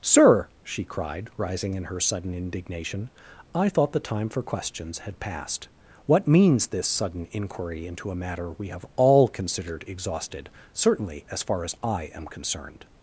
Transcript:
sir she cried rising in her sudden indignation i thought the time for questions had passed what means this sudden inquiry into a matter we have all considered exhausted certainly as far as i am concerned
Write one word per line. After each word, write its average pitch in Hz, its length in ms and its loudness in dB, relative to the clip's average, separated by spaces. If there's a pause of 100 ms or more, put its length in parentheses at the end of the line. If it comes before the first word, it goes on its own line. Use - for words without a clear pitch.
sir 185 460 8 (140)
she - 200 -8
cried 87 540 -8
rising 95 380 -4
in 95 80 -6
her 87 160 -8
sudden 92 340 -2
indignation 90 760 -6 (420)
i 190 160 2
thought 147 220 2
the - 80 -2
time 107 300 -2
for 127 120 -4
questions - 640 -8
had - 140 -12
passed - 500 -8 (380)
what 165 200 4
means 156 420 6
this 92 180 -4
sudden 87 440 -4
inquiry 85 540 -6
into 85 240 -8
a 92 60 -6
matter 87 380 -6
we 98 160 -8
have - 260 -12
all 135 320 8
considered 85 580 -6
exhausted 92 640 -8 (240)
certainly 98 580 0
as - 120 -8
far 90 220 -2
as 85 180 -8
i 98 300 -4
am 78 140 -12
concerned - 580 -10 (180)